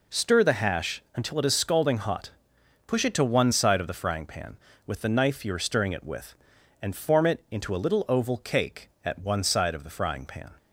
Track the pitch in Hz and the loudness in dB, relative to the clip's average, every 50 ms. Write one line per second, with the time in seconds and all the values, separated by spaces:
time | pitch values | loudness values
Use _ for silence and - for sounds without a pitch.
0 | _ _ - - - - 233 233 208 160 123 107 113 101 90 85 - - - - | _ _ -6 -6 2 4 4 6 6 4 4 2 2 2 2 0 -2 -4 -6 -8
1 | _ _ _ - 117 - 147 151 135 139 - - - - 170 165 156 147 127 107 | _ _ _ -6 -6 -4 -2 0 0 2 0 0 0 2 2 2 4 2 0 0
2 | 98 110 87 - - - - _ _ _ _ _ _ _ _ _ _ - - 226 | 0 -4 -4 -4 -6 -14 -20 _ _ _ _ _ _ _ _ _ _ -4 -2 0
3 | - 254 - - 143 120 113 127 123 123 - - - 107 98 92 90 82 90 - | 0 0 2 2 2 4 4 4 6 6 4 4 4 4 4 4 2 -4 -6 -4
4 | - 92 82 80 78 - - 82 87 - - - _ _ - _ _ - 104 - | -4 -4 -4 -4 -8 -12 -12 -12 -12 -12 -16 -20 _ _ -20 _ _ -8 -8 -2
5 | - 110 110 123 135 139 135 - - 104 92 85 - - - 113 101 98 87 - | 0 0 2 4 2 2 0 -2 -6 -4 -4 -4 -4 0 0 2 2 0 -2 -6
6 | - 76 71 60 - - - _ _ _ _ _ _ _ _ _ - 98 - - | -6 -8 -8 -8 -10 -16 -20 _ _ _ _ _ _ _ _ _ -8 -8 -6 -6
7 | - - 156 156 160 170 160 - _ _ 113 107 - - 98 90 104 104 208 214 | 0 4 4 4 6 4 0 -2 _ _ -8 -8 -4 -2 -4 -2 0 0 0 -2
8 | - - 127 127 117 123 123 113 _ - - 131 85 65 _ - - _ _ _ | 0 0 0 0 0 -2 -4 -6 _ -2 -2 0 -2 -2 _ -18 -20 _ _ _
9 | _ 87 - - 92 101 101 101 92 - - 107 90 85 80 76 71 80 - - | _ -6 -6 -4 -2 -2 -2 0 0 0 0 2 0 0 -2 -6 -10 -14 -6 -4
10 | 98 82 76 67 69 - - - - - - _ _ _ | -4 -4 -4 -6 -10 -14 -14 -16 -16 -16 -20 _ _ _